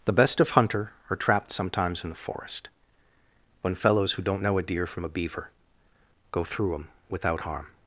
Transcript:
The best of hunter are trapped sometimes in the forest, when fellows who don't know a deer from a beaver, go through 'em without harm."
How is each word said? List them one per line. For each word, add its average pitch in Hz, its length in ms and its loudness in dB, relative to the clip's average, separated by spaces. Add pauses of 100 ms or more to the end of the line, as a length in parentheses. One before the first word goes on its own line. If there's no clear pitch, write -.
The 107 80 2
best 123 260 4
of - 120 4
hunter 107 420 4 (160)
are - 60 0
trapped - 360 2
sometimes 90 520 -2
in 87 60 -6
the 80 60 -10
forest, - 540 -10 (920)
when 92 140 -2
fellows 104 380 2
who - 80 -4
don't 98 220 -2
know 98 160 0
a 92 60 0
deer 90 240 -4
from 87 160 -8
a 82 60 -6
beaver, 82 420 -6 (800)
go 85 120 -2
through 90 320 -2
'em 76 140 -12 (200)
without 87 320 -2
harm." 73 260 -8 (180)